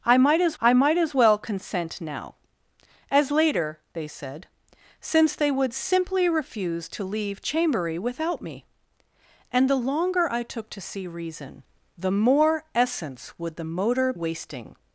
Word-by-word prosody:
I 245 +1 +7
might 295 +6 +5
as 335 -3 +1
I 235 +1 +6
might 285 +6 +5
as 320 -4 0
well 225 -5 +6
consent 190 -5 -5
now, 155 -3 -8 0.8
as 285 0 +4
later, 290 - +1
they 160 -2 -6
said, 150 +2 -11 0.5
since 320 -1 +3
they 295 -1 +1
would 265 -3 0
simply 370 +4 +1
refuse 195 - -3
to 205 - -6
leave 200 0 -4
Chambery 230 - 0
without 255 - -3
me, - - -11 0.9
and 255 +1 +4
the 275 - +4
longer 335 +7 0
I 240 +1 -1
took 225 -2 -9
to 200 - -9
see 190 0 -7
reason, 165 -5 -10 0.3
the 185 +2 -2
more 290 +10 +4
essence 205 - -2
would 170 -1 -6
the 165 - -7
motor 230 +11 0
wasting. 165 - -7
240 Hz, 155 wpm, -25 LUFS, -, 0.9 s, I